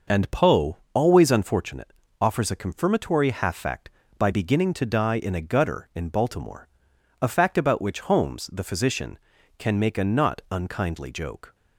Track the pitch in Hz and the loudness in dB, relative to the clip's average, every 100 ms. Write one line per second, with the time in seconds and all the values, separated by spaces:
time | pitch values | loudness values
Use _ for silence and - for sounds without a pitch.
0 | _ 101 95 - 180 117 73 - _ 123 | _ 0 0 2 4 4 2 -6 _ 2
1 | 160 180 147 120 - 98 - 65 - _ | 6 8 8 4 2 -2 -4 -14 -16 _
2 | _ _ 107 - 104 98 92 - 175 220 | _ _ 0 0 -4 -4 -8 -2 0 0
3 | - 160 139 - 92 - 73 64 - _ | 0 0 0 0 -4 -2 -8 -8 -12 _
4 | _ _ 104 101 87 143 185 170 117 110 | _ _ 0 0 0 0 0 -2 -2 0
5 | 110 113 - 90 80 127 151 67 - 85 | 0 -2 -2 -6 0 0 0 -4 -10 -8
6 | 85 107 120 - 57 - - _ _ _ | -4 -2 -2 -4 -10 -14 -20 _ _ _
7 | _ _ 127 - 185 - 143 117 101 - | _ _ -2 2 2 2 0 0 -2 -6
8 | - 190 76 60 - 95 95 85 127 - | 0 2 2 -6 -10 -10 -6 -2 -2 -2
9 | 62 - _ _ _ _ 110 101 110 104 | -8 -12 _ _ _ _ -2 0 0 0
10 | 98 120 147 - _ 92 90 - 90 80 | 0 2 0 -4 _ -6 -6 -4 -4 -4
11 | 65 - 73 50 - _ _ | -10 -8 -10 -10 -18 _ _